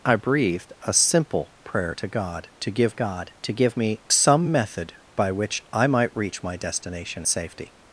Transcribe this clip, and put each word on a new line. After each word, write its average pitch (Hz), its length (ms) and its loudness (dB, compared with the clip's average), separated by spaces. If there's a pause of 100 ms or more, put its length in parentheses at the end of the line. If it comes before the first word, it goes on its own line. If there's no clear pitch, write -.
I 123 120 6
breathed 110 640 0
a 104 120 -4
simple - 600 2 (100)
prayer 87 300 -2
to - 140 -6
God 92 420 -6 (120)
to - 100 -4
give 113 260 0
God 92 400 -6 (120)
to - 100 -6
give 120 240 2
me 110 320 -2
some 160 440 4
method 101 420 -2 (220)
by 98 160 2
which 104 300 -2 (100)
I 120 160 4
might 120 280 2
reach 104 260 -4
my 87 140 -6
destination 85 680 -8
safety. - 500 -6 (180)